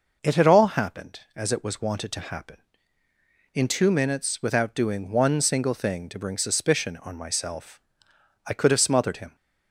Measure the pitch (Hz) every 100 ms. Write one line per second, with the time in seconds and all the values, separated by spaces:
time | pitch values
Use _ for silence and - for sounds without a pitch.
0 | _ _ 151 143 160 190 214 147 98 -
1 | 82 - _ - 107 120 104 - 107 104
2 | 107 - - 82 - - _ _ _ _
3 | _ _ _ _ _ 143 127 - 190 170
4 | 135 139 - - 120 120 113 - 113 101
5 | 92 110 135 151 143 135 131 120 104 87
6 | 87 95 98 95 - - - - 98 85
7 | 90 85 82 - 87 82 - - _ _
8 | _ _ _ _ - - 143 135 - 131
9 | 110 - - _ _ _ _